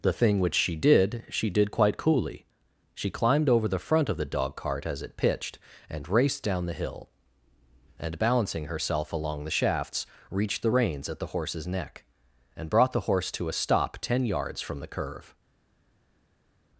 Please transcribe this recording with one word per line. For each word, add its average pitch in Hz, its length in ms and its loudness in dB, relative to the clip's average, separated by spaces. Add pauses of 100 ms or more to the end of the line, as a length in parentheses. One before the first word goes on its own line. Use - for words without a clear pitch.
The 92 120 2
thing 104 260 4
which 90 160 2
she - 200 0
did, 113 540 4
she - 200 -2
did 101 200 4
quite 104 280 2
coolly. 117 480 0 (500)
She 98 160 -2
climbed 139 380 2
over 113 180 4
the 90 120 0
front 156 300 2
of 87 80 0
the 78 80 0
dog 69 300 -2
cart 69 300 -4
as 76 160 -2
it - 160 -10
pitched - 420 0 (300)
and 76 200 -8
raced 127 340 2
down 92 220 0
the 85 80 -4
hill, - 360 -6 (920)
and 82 180 -4
balancing 110 480 0
herself 78 480 -2
along 76 320 -2
the 78 60 -4
shafts, - 560 -2 (240)
reached 101 320 -2
the 113 80 2
reins 104 400 0
at 80 100 -6
the 92 140 -6
horse's 82 340 -4
neck, 90 380 -6 (500)
and 82 160 -8
brought 120 220 4
the 113 160 -2
horse 95 240 2
to 85 160 -4
a 78 40 -4
stop 80 480 0
ten 127 260 0
yards 71 360 -2
from - 200 -6
the 73 60 -8
curve. 73 480 -8 (1400)